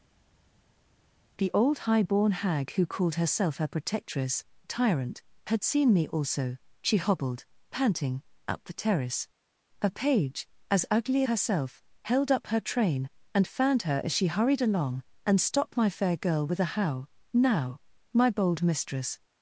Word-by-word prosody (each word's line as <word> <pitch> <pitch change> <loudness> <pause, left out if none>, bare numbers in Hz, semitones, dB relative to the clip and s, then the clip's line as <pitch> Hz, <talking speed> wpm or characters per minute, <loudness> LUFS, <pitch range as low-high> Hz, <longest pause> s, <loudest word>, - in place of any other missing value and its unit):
The 190 -2 +1
old 275 +7 +3
high 225 -1 +4
born 205 +2 +3
hag, 175 -8 -1
who 185 -3 +2
called 170 -1 -1
herself 170 -1 +1
her 155 - -1
protectress, 145 -6 -3 0.2
tyrant, 185 - -1 0.2
had 220 -1 0
seen 285 -7 +5
me 165 -4 +2
also; 135 -4 -2 0.2
she 210 - +4
hobbled, 155 -10 -1 0.2
panting, 155 - 0 0.3
up - - -4
the 175 - -11
terrace; 165 - -1 0.5
a 205 - +3
page, 195 - 0 0.2
as 195 -3 +3
ugly 260 +5 +2
herself, 200 - -1 0.2
held 270 +4 +2
up 265 - +2
her 225 +1 +1
train, 160 - -1 0.2
and 195 -2 +4
fanned 260 -3 +2
her 140 -3 0
as 165 - -1
she 190 - +3
hurried 230 - +2
along, 150 - 0 0.2
and 195 -1 +5
stopped 280 +8 +1
my 220 -3 +4
fair 180 -2 0
girl 155 -3 0
with 175 +3 -2
a 185 -3 0
"How, 145 -11 -2 0.2
now, 205 - +2 0.3
my 245 +1 +5
bold 180 -6 0
mistress? 145 -6 -1
185 Hz, 150 wpm, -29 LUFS, 150-225 Hz, 0.5 s, seen